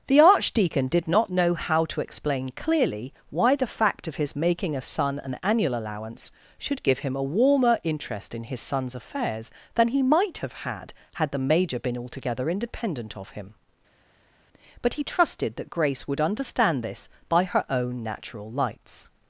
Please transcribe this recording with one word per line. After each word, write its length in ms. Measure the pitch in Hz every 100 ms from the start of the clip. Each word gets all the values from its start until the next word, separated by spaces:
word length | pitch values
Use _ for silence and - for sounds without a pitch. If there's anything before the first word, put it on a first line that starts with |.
| -
The 120 | 277
archdeacon 680 | 320 381 - - 175 147 131
did 200 | 175 170
not 220 | 185 233
know 240 | 185 175
how 320 | 175 - 160
to 160 | 165 -
explain 480 | - - 147 135 131
clearly 580 | - - 320 202 107 131 _ _
why 260 | 165 226
the 140 | 277 247
fact 380 | - 214 - -
of 80 |
his 200 | 147 151
making 400 | 143 170 175 165
a 60 | 139
son 380 | - - 139 139
an 180 | 135 127
annual 340 | 185 226 156 120
allowance 540 | 110 104 110 120 - - - -
should 240 | - 277
give 180 | - 131
him 160 | 139
a 80 | 135
warmer 540 | 135 170 262 277 240 233
interest 500 | 165 156 - 107 -
in 120 | 117
his 140 | 113 120
son's 360 | - 139 127
affairs 560 | 123 - 285 196 110 113 - -
than 140 | - 233
he 120 | 269
might 380 | 262 311 403 -
have 140 | 135
had 400 | - 131 101 95 - _
had 180 | - 151
the 140 | 135
major 340 | 131 165 185 123
been 180 | 127 120
altogether 520 | 123 - 123 117 139
independent 680 | 190 226 - 220 135 110
of 160 | 104 98
him; 220 | - 98 - _ _ _ _ _ _ _ _ _ _ - -
but 120 | 247
he 100 | -
trusted 500 | 277 - 339 - 117
that 160 | 117 -
Grace 380 | 170 151 135 -
would 120 | 139
understand 640 | 156 214 269 - 202 139
this 260 | 110 101 - _ _
by 160 | 170
her 200 | 185 - -
own 320 | 127 123 123
natural 480 | 110 - - 110 107
lights. 580 | 123 123 - - - - _